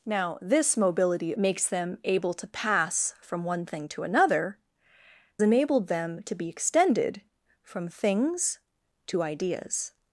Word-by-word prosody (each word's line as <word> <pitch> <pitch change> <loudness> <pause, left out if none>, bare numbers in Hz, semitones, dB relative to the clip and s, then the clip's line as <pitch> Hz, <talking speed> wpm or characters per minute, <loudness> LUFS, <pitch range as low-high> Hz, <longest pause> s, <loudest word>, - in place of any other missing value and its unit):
Now, 190 -7 -2
this 295 +7 +4
mobility 180 -3 +1
makes 195 -2 +2
them 180 -1 -4
able 190 -2 0
to 170 - -11
pass 200 -5 +1
from 175 0 -7
one 175 0 -3
thing 155 -4 -9
to - - -8
another, 380 +3 +3 0.8
enabled 250 +1 +4
them 170 0 -4
to 215 - -6
be 170 -3 -6
extended 300 - +2 0.4
from 180 -4 -8
things 230 - 0 0.5
to 180 -3 -1
ideas. 160 +3 -4
185 Hz, 130 wpm, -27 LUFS, 175-220 Hz, 0.8 s, this